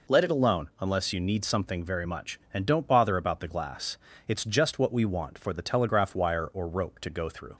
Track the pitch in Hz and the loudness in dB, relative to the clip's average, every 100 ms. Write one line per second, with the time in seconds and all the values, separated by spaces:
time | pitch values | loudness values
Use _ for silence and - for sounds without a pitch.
0 | - 135 175 147 123 87 78 _ 95 95 | 6 4 4 4 4 2 -2 _ 0 0
1 | - 95 90 107 - 110 92 90 85 90 | 0 -2 0 -2 0 -2 -2 -6 -4 -4
2 | 87 82 - - _ 101 98 156 151 123 | -4 -6 -8 -16 _ -4 0 0 4 4
3 | 107 92 87 82 82 82 73 64 - - | 6 2 0 -4 -6 -6 -8 -8 -12 -12
4 | - - - 107 110 104 151 - 131 120 | -20 -16 -6 -4 0 2 0 0 0 2
5 | 110 90 71 - 101 85 - 123 120 107 | 0 0 -6 -8 -6 -6 -2 0 4 2
6 | 98 92 87 85 80 95 85 90 87 - | 2 2 0 0 -4 -6 -4 -2 -4 -6
7 | 87 80 80 - - | -8 -6 -6 -8 -16